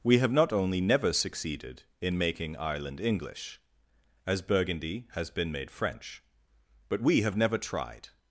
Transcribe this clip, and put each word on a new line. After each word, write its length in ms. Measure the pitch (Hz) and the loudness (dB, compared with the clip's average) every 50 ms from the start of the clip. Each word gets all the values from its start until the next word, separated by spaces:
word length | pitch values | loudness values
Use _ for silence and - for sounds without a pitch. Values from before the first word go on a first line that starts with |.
| - | 6
We 140 | 120 123 | 6 6
have 140 | 123 131 120 | 6 6 4
not 200 | 123 147 160 - | 4 4 4 4
only 300 | 110 98 95 92 92 92 | 2 0 0 2 0 0
never 320 | 92 98 127 139 - 90 80 | 4 4 4 4 4 2 0
succeeded 720 | - - 95 - - - 80 73 71 - 65 64 - - _ _ _ | 0 -2 -4 -6 -6 -6 -6 -6 -6 -8 -14 -14 -16 -20 _ _ _
in 180 | 90 92 90 | -4 -2 0
making 400 | 90 90 85 80 - 85 78 78 | 2 0 0 0 -2 -6 -8 -6
Ireland 420 | 67 80 78 76 73 71 69 69 71 | -4 -4 -4 -4 -4 -6 -8 -8 -4
English, 600 | 101 117 110 92 73 - - - - - - _ _ _ _ _ _ _ _ _ _ _ _ _ _ | -2 0 0 -2 -2 -8 -10 -12 -14 -14 -14 _ _ _ _ _ _ _ _ _ _ _ _ _ _
as 160 | 95 95 92 | -4 -4 -2
Burgundy 680 | 90 - 104 95 92 92 87 78 78 80 92 120 123 _ | 0 2 2 2 4 2 -2 -4 -4 -6 -6 -8 -10 _
has 180 | - 85 85 - | -6 -6 -6 -4
been 220 | - 92 85 82 | -4 -4 -2 -2
made 180 | 76 67 67 - | -4 -6 -8 -10
French, 540 | - - 113 95 - - - - - - _ _ _ _ _ _ _ _ _ _ _ _ _ _ | -6 -4 -4 -4 -4 -6 -14 -16 -16 -18 _ _ _ _ _ _ _ _ _ _ _ _ _ _
but 120 | 101 101 | -4 2
we 200 | 113 143 175 123 | 4 4 4 4
have 160 | 101 110 92 | 4 2 2
never 200 | 107 113 110 113 | 2 2 2 2
tried. 520 | 107 - - - 80 65 57 - - - - _ _ _ _ | -2 -4 -4 -4 -4 -4 -6 -10 -18 -20 -20 _ _ _ _